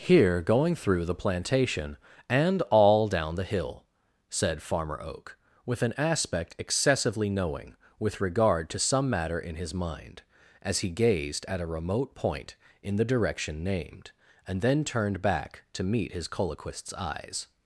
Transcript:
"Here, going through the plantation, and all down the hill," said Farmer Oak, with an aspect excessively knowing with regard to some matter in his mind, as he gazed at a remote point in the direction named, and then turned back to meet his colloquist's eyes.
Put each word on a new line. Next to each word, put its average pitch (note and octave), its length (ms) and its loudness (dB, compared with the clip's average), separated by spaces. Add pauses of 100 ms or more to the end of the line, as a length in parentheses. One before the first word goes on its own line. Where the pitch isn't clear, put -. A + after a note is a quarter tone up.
"Here, G2 380 6
going C#3 340 2
through F2+ 300 0
the E2+ 160 -4
plantation, F2+ 720 0 (320)
and E3 440 2
all G#2+ 360 8
down E2 280 -2
the F#2 80 -4
hill," D2+ 420 -4 (460)
said D#2+ 280 -2
Farmer D#2+ 400 -4
Oak, - 380 -12 (260)
with B2 200 -2
an A#2 120 0
aspect C#3 640 -2
excessively A2 720 0
knowing F2 460 -2 (240)
with G#2+ 200 -2
regard F2 520 2
to G2+ 80 -6
some C3+ 320 2
matter E2+ 280 0
in E2 180 -8
his F2 180 -6
mind, F2 480 -6 (400)
as - 160 -2
he G2 100 -2
gazed E2+ 580 0
at F#2 140 -4
a E2+ 60 -4
remote E2+ 480 -2
point - 400 -4 (260)
in G2 140 -4
the A2 100 2
direction F2 580 -2
named, F#2+ 460 -6 (380)
and F#2+ 160 -2
then C#3+ 200 4
turned G#2 380 0
back F#2+ 520 -2
to G#2 100 -4
meet G2 300 -2
his F2 140 -6
colloquist's - 680 -6
eyes. - 520 -8 (200)